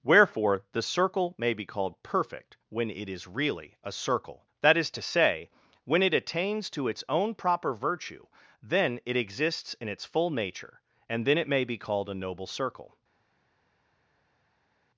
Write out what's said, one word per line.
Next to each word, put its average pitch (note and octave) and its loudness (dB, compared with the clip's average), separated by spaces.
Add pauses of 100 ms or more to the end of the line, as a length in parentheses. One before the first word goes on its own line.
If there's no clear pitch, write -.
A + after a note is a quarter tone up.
Wherefore A#2 6
the A2+ 0
circle F3+ 0
may A#2+ 2
be G2+ -6
called F#2+ -4
perfect - -4 (120)
when A2+ -2
it G2 -8
is F#2 -10
really F#2+ -4
a G2+ -6
circle;' - -4 (160)
that D#3+ 8
is E3 -2
to A2 -10
say, G2 2 (360)
when E3 4
it F#3 2
attains G3 -2
to C#3 -4
its A2 -4
own F#3+ 0
proper F3 0
virtue, A#2+ -6 (340)
then B2+ 0
it B2 0
exists B2 -2
in A2+ -8
its G2+ -6
full E3+ 0
nature, A2 -6 (280)
and A#2 -2
then D3 4
it D#3+ -2
may C3+ 2
be A#2 -6
called G2+ -2
a G2 -8
noble F#2+ -6
circle. - -8 (2000)